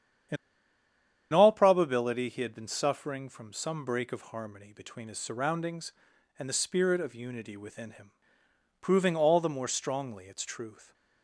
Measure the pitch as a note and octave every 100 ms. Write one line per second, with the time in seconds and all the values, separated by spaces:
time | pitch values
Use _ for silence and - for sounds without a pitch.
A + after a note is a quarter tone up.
0 | _ _ _ D3 _ _ _ _ _ _
1 | _ _ _ D#3+ G#3+ G#3+ G3 F3+ D#3 B2
2 | A#2+ A#2+ B2 - A#2 A2+ A2 - D3 C3+
3 | D3+ C3+ C3+ - A2 - D#3+ D#3+ B2+ B2
4 | A#2+ A#2+ - A2+ A2 G2+ G2+ G#2 - -
5 | A2+ G2+ - A#2 C#3+ E3 E3 E3+ - _
6 | _ _ _ - C3+ C3 - F3+ F#3 F3+
7 | D3 A2+ B2 A#2+ A2 G#2 G#2 - A2 -
8 | G2+ _ _ _ _ _ _ _ - F#3+
9 | F3+ D#3+ D3+ E3+ E3 C3+ B2+ - - C3+
10 | C3+ G2+ F#2+ - - - A2+ G#2 - _
11 | _ _